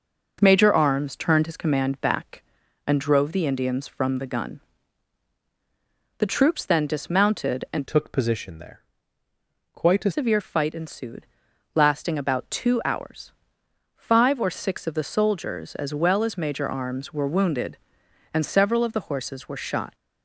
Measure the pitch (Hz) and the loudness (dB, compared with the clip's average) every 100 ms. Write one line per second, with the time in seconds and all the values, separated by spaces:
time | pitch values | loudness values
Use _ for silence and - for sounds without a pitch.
0 | _ _ _ _ 196 190 208 160 147 135 | _ _ _ _ 6 8 6 6 2 2
1 | 143 - - 156 156 - 160 135 135 139 | -2 -4 2 2 2 -2 0 0 0 -2
2 | 131 - - - _ _ _ _ - 147 | -2 -2 -6 -20 _ _ _ _ 0 0
3 | 143 143 147 190 151 131 127 127 - _ | 4 2 2 -2 -2 -2 -2 -4 -6 _
4 | 131 131 131 123 62 - _ _ _ _ | -2 -2 -4 -4 -6 -10 _ _ _ _
5 | _ _ _ _ _ _ _ _ _ _ | _ _ _ _ _ _ _ _ _ _
6 | _ _ 202 - 277 - - 165 151 151 | _ _ -4 2 2 2 0 0 2 -4
7 | - 175 208 214 135 127 - 160 139 151 | 0 2 2 2 -4 -4 -4 -6 0 0
8 | - - 117 113 - 82 - - _ _ | 0 -2 0 -2 -4 -14 -16 -20 _ _
9 | _ _ _ _ _ _ _ - 170 196 | _ _ _ _ _ _ _ 0 2 2
10 | 202 294 247 214 - 165 151 165 160 - | 0 0 0 -2 0 -2 -2 -4 -10 -10
11 | 117 - _ _ _ _ _ - 147 143 | -12 -12 _ _ _ _ _ 4 4 4
12 | - 156 139 131 _ - 240 247 - 110 | -2 -2 0 -2 _ -4 0 0 0 -4
13 | 50 - - _ _ _ _ _ _ _ | -8 -16 -20 _ _ _ _ _ _ _
14 | _ 226 247 277 190 - - - - 156 | _ 4 4 2 -2 -2 -6 -4 -4 -4
15 | 147 - 214 196 110 90 80 - 139 147 | -2 0 0 0 -4 -6 -8 -8 -6 0
16 | 170 196 226 - 151 143 139 135 127 127 | 2 2 -2 -4 -6 -4 -4 -4 -4 -6
17 | - 151 139 175 190 131 92 - _ _ | -6 -4 -2 0 0 0 -4 -10 _ _
18 | _ _ _ 156 151 196 202 233 233 226 | _ _ _ -4 0 2 2 2 0 -4
19 | - 139 - 131 - 139 - 131 - _ | -4 -6 -6 -12 -10 -10 -4 -4 -6 _
20 | _ _ | _ _